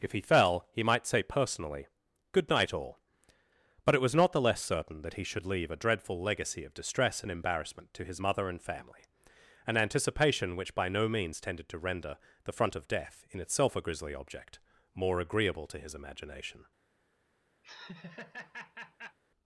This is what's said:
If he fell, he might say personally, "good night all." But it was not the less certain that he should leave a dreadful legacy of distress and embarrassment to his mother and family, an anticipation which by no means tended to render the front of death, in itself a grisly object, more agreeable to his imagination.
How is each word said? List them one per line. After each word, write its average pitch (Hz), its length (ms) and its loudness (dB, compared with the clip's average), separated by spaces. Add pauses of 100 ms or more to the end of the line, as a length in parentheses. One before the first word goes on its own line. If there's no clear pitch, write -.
If - 120 -6
he 101 80 0
fell, 92 500 6
he 113 120 -2
might 117 220 4
say 117 160 2
personally, 78 680 -2 (440)
"good 180 180 2
night 117 240 4
all." 67 240 -6 (880)
But 143 100 6
it 135 60 4
was 127 140 2
not 175 160 6
the 147 100 2
less 113 180 4
certain 78 440 -4
that 82 100 -6
he 98 100 -6
should 85 220 -4
leave 90 240 -2
a 78 120 -6
dreadful 101 400 0
legacy 90 420 -2
of 69 100 -14
distress - 480 0
and 104 100 -6
embarrassment 85 640 -4
to 87 120 -8
his 92 160 -8
mother 98 280 2
and 87 140 -6
family, 65 420 -10 (640)
an 113 100 2
anticipation 113 800 2
which 92 200 -6
by 92 120 2
no 104 220 2
means 98 320 -2
tended 87 280 -8
to 87 80 -8
render 82 400 -4 (280)
the 101 80 -6
front 107 240 0
of 80 100 -10
death, - 440 -6
in 95 100 -8
itself - 340 2
a 95 60 0
grisly 76 340 -6
object, - 440 -14 (340)
more 92 260 2
agreeable 87 460 0
to 73 140 -12
his 76 160 -12
imagination. 71 680 -12 (2750)